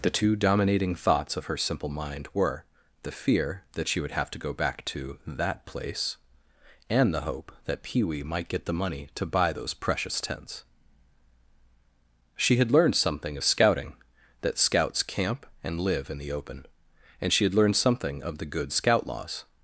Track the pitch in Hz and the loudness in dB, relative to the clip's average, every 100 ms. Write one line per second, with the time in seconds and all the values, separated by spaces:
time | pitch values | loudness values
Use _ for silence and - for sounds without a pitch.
0 | 92 - 107 107 101 101 98 98 92 90 | 0 2 2 4 4 4 4 2 0 0
1 | - 76 76 - - 76 - 76 73 73 | 2 2 2 -8 -6 -4 -4 -4 -4 -6
2 | 73 71 73 98 87 65 _ _ _ _ | -6 -8 -6 0 0 0 _ _ _ _
3 | - - - 101 71 98 _ - 82 87 | -12 -4 2 2 2 -6 _ -6 -2 -2
4 | 73 - 73 - 73 69 73 - - 73 | -2 -4 -4 -6 -6 -2 -2 -2 -8 -8
5 | 67 - - 67 90 - - - - - | -10 -10 -10 -4 -4 -4 -10 -8 -8 -6
6 | - - _ - _ _ - - _ 117 | -6 -8 _ -20 _ _ -20 -20 _ 2
7 | 120 78 71 67 - - - 71 - 127 | 2 2 -4 -6 -10 -12 -6 -6 -2 0
8 | 95 76 71 85 85 - - 85 95 73 | 0 -2 -2 -4 -2 -4 -2 -2 -2 -4
9 | 69 - 87 92 87 73 60 - - - | -10 -6 0 2 2 0 -8 -4 -2 -2
10 | - - - 73 65 - _ _ _ _ | -2 -6 -6 -8 -10 -16 _ _ _ _
11 | _ _ _ _ _ _ _ _ _ _ | _ _ _ _ _ _ _ _ _ _
12 | _ _ _ - - 123 117 143 170 - | _ _ _ -4 2 4 6 6 6 2
13 | - 76 78 71 - - 110 80 73 - | 0 -2 -6 -2 -2 6 6 6 -4 -16
14 | _ _ _ _ - - - 87 80 - | _ _ _ _ -4 0 2 2 2 -2
15 | - - 92 131 - - - 85 95 78 | -4 -2 -2 -4 -10 -10 -6 -2 -2 -2
16 | 69 69 71 71 69 65 - _ _ _ | -4 -8 -6 -6 -6 -14 -16 _ _ _
17 | - - 90 - 98 98 104 101 127 120 | -20 -6 0 2 4 6 6 6 2 2
18 | 73 71 82 76 76 78 71 - - 117 | -2 -4 -8 -8 -6 -4 -4 0 2 2
19 | - 57 - - - _ | 0 -8 -8 -12 -14 _